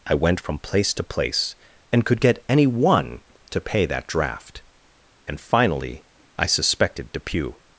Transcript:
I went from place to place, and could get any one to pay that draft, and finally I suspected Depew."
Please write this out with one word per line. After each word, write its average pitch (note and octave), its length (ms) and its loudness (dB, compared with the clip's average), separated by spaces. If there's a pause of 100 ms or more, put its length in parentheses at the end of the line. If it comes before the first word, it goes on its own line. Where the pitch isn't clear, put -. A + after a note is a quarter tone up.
I E2 100 0
went E2+ 240 2
from D2+ 200 -6
place - 360 -2
to - 100 -6
place, - 520 -4 (360)
and A#2+ 140 4
could A#2 140 2
get A#2+ 280 4
any C#3+ 180 4
one A#2 540 2 (300)
to - 100 -2
pay G2+ 260 0
that C2 220 -6
draft, - 540 -4 (640)
and D2+ 120 -8
finally D#2+ 640 0 (340)
I E2 80 0
suspected - 680 -2
Depew." D2+ 440 -4 (240)